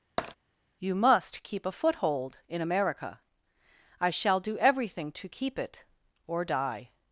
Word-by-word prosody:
'You 190 Hz, 0 st, -1 dB
must 235 Hz, -2 st, +5 dB
keep 195 Hz, -3 st, -7 dB
a 185 Hz, -, -3 dB
foothold 150 Hz, -, 0 dB
in 170 Hz, +1 st, -4 dB
America.' 180 Hz, +4 st, -1 dB, 0.8 s
'I 180 Hz, -, +4 dB
shall 190 Hz, +2 st, +4 dB
do 215 Hz, +3 st, -4 dB
everything 225 Hz, -, +3 dB
to 190 Hz, +5 st, -10 dB
keep 265 Hz, +6 st, -5 dB
it, -, -, -7 dB, 0.4 s
or 170 Hz, +1 st, -1 dB
die.' 130 Hz, -, -2 dB
185 Hz, 135 wpm, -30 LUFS, 160-215 Hz, 0.8 s, must